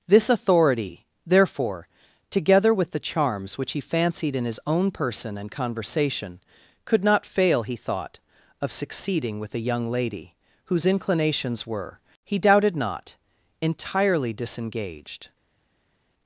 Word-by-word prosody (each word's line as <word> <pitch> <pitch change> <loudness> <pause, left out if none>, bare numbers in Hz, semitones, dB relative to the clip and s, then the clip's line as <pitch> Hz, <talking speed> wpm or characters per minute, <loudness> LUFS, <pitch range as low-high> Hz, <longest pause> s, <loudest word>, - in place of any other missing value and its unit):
This 215 +6 +7
authority, 160 - +3 0.2
therefore, 190 +2 +3 0.4
together 195 +4 +5
with 185 -6 -1
the 150 - -3
charms 115 -13 -2
which 135 - -4
he 145 - -3
fancied 165 -2 -1
in 125 -2 -2
his 115 -2 -5
own 175 +6 +1
person 120 - -5
and 105 +1 -10
conversation, 120 - -3 0.5
could 220 -3 +2
not 210 0 +4
fail, 180 - +2
he 120 +3 -5
thought, - - -6 0.4
of - - -3
succeeding 125 - -4
with 105 0 -9
a 120 - -3
young 120 0 -2
lady, 110 -8 -4 0.3
whose 175 -2 -1
inclinations 155 - +1
were, 105 -5 -8 0.2
he 205 - -2
doubted 205 -1 +6
not, 135 - -5 0.5
entirely 160 - +1
disengaged. 110 - -8
145 Hz, 130 wpm, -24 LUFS, 115-185 Hz, 0.5 s, This